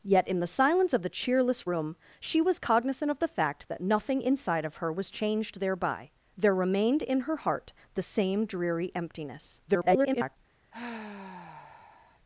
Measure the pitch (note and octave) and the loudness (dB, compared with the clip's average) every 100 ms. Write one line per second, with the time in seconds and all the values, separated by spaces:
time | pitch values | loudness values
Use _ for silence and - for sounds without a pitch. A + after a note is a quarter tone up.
0 | G3 F#3+ F3 F3 F3 - C4+ F4+ F#4 A3 | 6 4 4 -2 0 2 4 4 4 2
1 | E3+ - - C4 B3 B3 - E3+ D#3 F3 | -2 -4 0 2 2 0 -2 -2 -2 -8
2 | - - - D#4+ E4 F4 - A#3 B3 C4+ | -20 -12 -2 2 2 0 2 2 2 -2
3 | D4 C#4+ E4 - D3+ D3 - - F#3 G#3+ | -2 -2 -2 0 -2 -2 -10 -6 0 0
4 | - C4+ - C4+ - E3 D3+ - E3 E3 | 0 -2 2 0 0 -2 -2 -4 -4 -4
5 | - - G#3+ G#3+ G#3+ F3+ F#3+ F#3 E3+ F2+ | -6 -4 -2 -2 -4 -4 -4 -2 -2 -4
6 | C3 _ _ - G#3 F#3+ F#3 G3 A3 D4 | -10 _ _ 2 2 4 2 2 2 2
7 | - C4 B3+ D#4 F3+ C#3+ - _ - - | 0 -2 0 -2 -2 -2 -6 _ -8 -6
8 | F3+ - F#3+ G3 A3 F#3 F3 E3+ F3 F3+ | -2 0 0 0 -2 -2 -2 -2 -2 -4
9 | E3+ - D3 B2+ - - - F#3+ - C4 | -6 -8 -10 -8 -8 -8 0 2 4 4
10 | C4+ C4 B3+ _ _ _ _ A#3 A#3+ A3+ | 4 0 -2 _ _ _ _ -14 -10 -10
11 | G#3+ G3+ F#3+ F3+ F3 D#3 - - - - | -12 -14 -14 -14 -16 -18 -20 -20 -20 -20
12 | - _ | -20 _